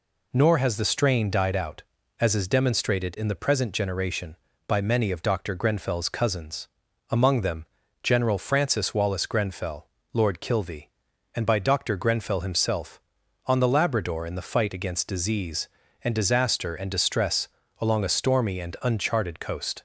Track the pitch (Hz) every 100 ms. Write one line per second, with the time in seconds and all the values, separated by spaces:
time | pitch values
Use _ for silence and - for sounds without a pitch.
0 | _ _ _ 127 151 160 127 107 107 -
1 | 139 127 104 98 95 95 80 - _ _
2 | _ _ 117 104 95 131 131 110 - 95
3 | 90 98 107 98 - 139 120 117 98 92
4 | 95 - 85 78 _ _ - 104 101 123
5 | 107 87 - 95 - 92 110 107 - 87
6 | 87 - 117 90 78 - - _ _ _
7 | _ 120 131 131 92 82 - _ _ _
8 | - 123 120 98 - 139 143 110 92 107
9 | 101 95 - 113 98 - 85 76 _ _
10 | _ 113 107 87 - 117 90 76 - _
11 | _ _ _ - 110 107 98 139 - 98
12 | 117 117 - 95 92 87 - 92 80 -
13 | _ _ _ _ - 131 123 139 165 120
14 | 87 82 85 90 - 123 107 95 92 87
15 | - 92 92 110 87 78 - _ _ _
16 | 120 110 101 123 127 - 87 82 95 92
17 | - 120 90 - - _ _ _ 113 110
18 | 95 - 131 131 110 92 87 - 127 110
19 | - 113 90 80 - 82 - -